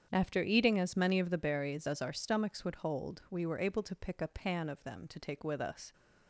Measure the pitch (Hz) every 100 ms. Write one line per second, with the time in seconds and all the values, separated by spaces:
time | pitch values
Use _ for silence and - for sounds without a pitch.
0 | _ 185 185 - - 220 233 208 180 196
1 | 180 190 175 170 156 147 139 147 147 147
2 | 123 - - 220 214 - 180 - 156 143
3 | - 175 - 180 165 160 196 220 196 185
4 | - - 165 - 196 175 156 143 131 95
5 | 165 156 - 143 156 143 120 - - _
6 | _ _